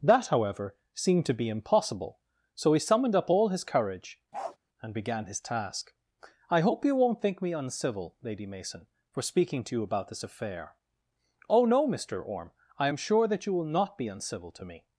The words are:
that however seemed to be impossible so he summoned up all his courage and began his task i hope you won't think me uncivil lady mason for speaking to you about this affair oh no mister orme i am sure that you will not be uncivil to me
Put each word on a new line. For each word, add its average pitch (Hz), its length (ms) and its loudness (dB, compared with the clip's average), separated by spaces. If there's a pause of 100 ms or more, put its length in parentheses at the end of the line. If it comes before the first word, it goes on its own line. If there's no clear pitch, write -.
that 220 240 6
however 101 480 0 (180)
seemed 180 340 2
to 131 60 0
be 117 140 -2
impossible 110 680 0 (380)
so 156 180 4
he 156 60 6
summoned 226 360 2
up 175 140 2
all 202 200 4
his 185 140 -4
courage 98 560 -2 (600)
and 110 120 -10
began 110 340 -4
his 98 120 -10
task - 560 -8 (560)
i 175 80 4
hope 175 260 2
you 277 120 2
won't 240 240 4
think 196 200 0
me 175 120 -2
uncivil 123 720 -4
lady 107 220 -8
mason 95 420 -12 (260)
for 127 100 -6
speaking 151 400 0
to 120 140 -4
you 110 80 0
about 98 240 -4
this - 160 -10
affair 90 500 -10 (760)
oh 240 160 6
no 262 220 4
mister 120 340 -4
orme 90 300 -8 (260)
i 143 120 0
am 147 100 0
sure 220 320 2
that 202 180 -4
you 202 60 -2
will 170 160 0
not 185 300 0
be 120 100 -4
uncivil 95 440 -8
to - 120 -16
me 85 220 -14 (140)